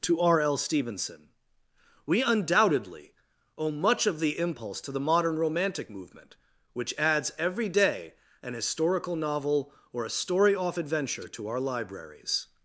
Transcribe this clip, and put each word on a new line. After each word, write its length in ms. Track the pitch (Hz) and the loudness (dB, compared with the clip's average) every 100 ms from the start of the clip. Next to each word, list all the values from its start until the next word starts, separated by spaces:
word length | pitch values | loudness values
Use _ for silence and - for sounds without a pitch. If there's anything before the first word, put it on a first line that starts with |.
To 180 | - 170 | 2 4
R. 220 | 175 165 | 6 6
L. 160 | 151 139 | 4 0
Stevenson 720 | - 151 117 98 - 80 76 _ _ _ _ _ _ _ | 0 0 0 -6 -8 -10 -20 _ _ _ _ _ _ _
we 180 | - 196 | 0 2
undoubtedly 880 | 254 226 160 175 214 139 98 80 71 _ _ _ _ - | 4 2 4 4 6 4 0 -14 -18 _ _ _ _ -4
owe 140 | 156 | -4
much 340 | 151 190 240 | 2 2 4
of 140 | 214 156 | 0 2
the 180 | 156 151 | 0 0
impulse 420 | 175 151 107 95 | -2 -2 -8 -8
to 100 | - | -6
the 80 | 135 | -2
modern 380 | 143 170 165 160 | 2 4 2 0
romantic 540 | 160 160 196 180 - | 0 0 -2 -4 -8
movement, 460 | 101 90 80 76 - _ _ _ | -12 -12 -18 -20 -20 _ _ _
which 200 | 123 117 - | -6 -6 0
adds 340 | 156 151 139 - | 2 2 -2 -4
every 320 | 170 190 214 | -4 -2 0
day 440 | 180 190 104 82 _ _ _ | 2 2 0 -10 _ _ _
an 120 | 127 | -10
historical 640 | 120 - - 160 185 - 165 | -6 -6 0 0 0 -2 -4
novel 560 | 151 147 143 147 135 - _ | -2 -2 0 0 -2 -16 _
or 140 | 120 110 | -6 -4
a 40 | |
story 440 | - - 180 202 | -4 0 4 4
off 240 | 196 180 175 | 4 0 -2
adventure 520 | 151 151 135 - 92 | -2 -2 -2 -6 -10
to 200 | - 104 | -8 -4
our 120 | 123 | -2
libraries. 880 | 135 123 101 95 78 76 - - - _ | -2 -2 -4 -8 -12 -12 -4 -4 -6 _